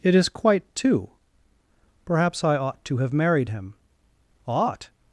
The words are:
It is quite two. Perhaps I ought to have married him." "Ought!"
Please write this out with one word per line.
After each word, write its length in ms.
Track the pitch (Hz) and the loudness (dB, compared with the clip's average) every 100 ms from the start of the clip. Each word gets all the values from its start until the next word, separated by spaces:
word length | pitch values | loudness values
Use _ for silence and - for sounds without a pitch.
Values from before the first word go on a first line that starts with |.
It 120 | 180 | 4
is 140 | 185 180 | 4 2
quite 340 | - 226 202 _ | 0 2 2 _
two. 340 | - 262 151 - _ _ _ _ _ _ _ _ _ | -2 0 0 -2 _ _ _ _ _ _ _ _ _
Perhaps 380 | - 165 175 - | -4 0 0 0
I 140 | 160 143 | 0 0
ought 260 | 135 - | -2 -8
to 120 | - 127 | -6 -4
have 160 | 131 | -2
married 360 | 147 165 160 117 | 0 2 0 -2
him." 260 | 107 95 - _ _ _ _ _ _ - | -6 -12 -18 _ _ _ _ _ _ -6
"Ought!" 420 | 127 226 - - _ _ | -4 -4 -6 -18 _ _